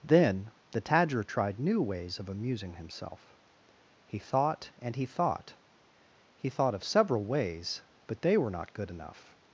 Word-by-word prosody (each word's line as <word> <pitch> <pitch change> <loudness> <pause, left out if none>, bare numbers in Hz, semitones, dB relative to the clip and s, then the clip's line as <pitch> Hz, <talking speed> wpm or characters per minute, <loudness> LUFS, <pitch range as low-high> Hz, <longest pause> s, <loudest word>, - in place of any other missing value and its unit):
Then 150 - +6 0.2
the 115 - -2
Tadger 150 -8 +4
tried 100 +1 -1
new 195 - +2
ways 90 - -4
of 100 -2 -9
amusing 100 -3 -5
himself. 85 -2 -13 0.7
He 105 - -8
thought 135 +8 0
and 120 -1 -6
he 135 0 -1
thought. 170 +7 -1 0.8
He 135 - -4
thought 130 -1 +2
of - - -7
several 205 - +4
ways, 100 - -2 0.3
but - - -7
they - - +5
were - - +2
not - - -8
good - - -7
enough. 85 -3 -15
120 Hz, 155 wpm, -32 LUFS, 95-150 Hz, 0.8 s, Then